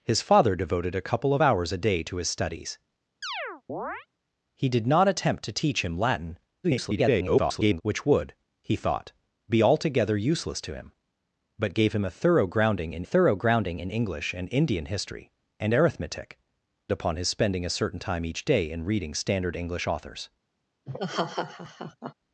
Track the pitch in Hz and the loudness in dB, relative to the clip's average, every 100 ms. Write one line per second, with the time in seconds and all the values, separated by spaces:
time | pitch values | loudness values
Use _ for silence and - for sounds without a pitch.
0 | - 113 - 202 127 90 92 90 87 92 | 0 -2 6 6 6 2 0 0 0 -4
1 | - 117 139 139 151 98 87 92 107 90 | -2 -2 0 4 4 4 0 0 0 0
2 | - 92 82 - 87 85 - - _ _ | -2 -4 -4 -4 -4 -6 -12 -16 _ _
3 | _ _ 1077 906 539 311 - 262 262 427 | _ _ -10 -10 -10 -12 -10 -8 -8 -10
4 | - _ _ _ _ _ 139 120 113 156 | -16 _ _ _ _ _ 0 0 2 4
5 | 196 165 160 107 - - 156 - 90 85 | 4 2 -2 -2 -6 -2 0 0 -4 -2
6 | 117 101 82 85 _ _ 180 127 - 110 | 0 0 -4 -12 _ _ -2 -2 -2 2
7 | 120 107 90 - 78 - 107 85 107 - | 4 4 4 2 2 2 2 2 -2 -2
8 | 143 110 69 _ _ _ - 107 92 67 | 2 2 2 _ _ _ -4 0 0 -2
9 | - _ _ _ _ 113 110 156 165 123 | -6 _ _ _ _ 4 6 4 2 0
10 | 104 107 117 165 - - - 67 - _ | 0 0 0 -2 -4 -8 -8 -12 -14 _
11 | _ _ _ _ _ - 110 85 107 104 | _ _ _ _ _ -4 -2 2 2 2
12 | 95 - 175 165 95 110 110 95 80 78 | -4 0 2 4 4 2 2 2 -4 -6
13 | 87 180 170 98 113 117 90 82 87 107 | 0 4 4 4 2 2 0 -4 -4 -2
14 | 110 76 - 90 90 123 156 90 76 98 | -2 -4 -6 -6 -2 0 2 0 -2 -6
15 | - 57 - _ _ _ 107 120 165 - | -6 -12 -16 _ _ _ 2 4 2 0
16 | 87 - - - _ _ _ _ - 98 | -8 -8 -14 -20 _ _ _ _ -6 -2
17 | 90 80 90 - 110 92 87 - 107 90 | -2 -2 -4 0 0 0 -4 -2 -4 -4
18 | - 85 82 80 - 123 80 82 82 107 | -4 -2 -2 -4 0 2 0 -4 -2 -2
19 | 78 73 - 95 90 85 87 87 - 78 | -2 -6 -2 0 0 -4 -6 -4 -2 -4
20 | - - - _ _ _ _ _ - 131 | -6 -14 -16 _ _ _ _ _ -14 -8
21 | 190 - 160 - 160 - 170 - 160 _ | -6 -4 -4 -4 -8 -12 -18 -14 -16 _
22 | 247 - _ | -16 -16 _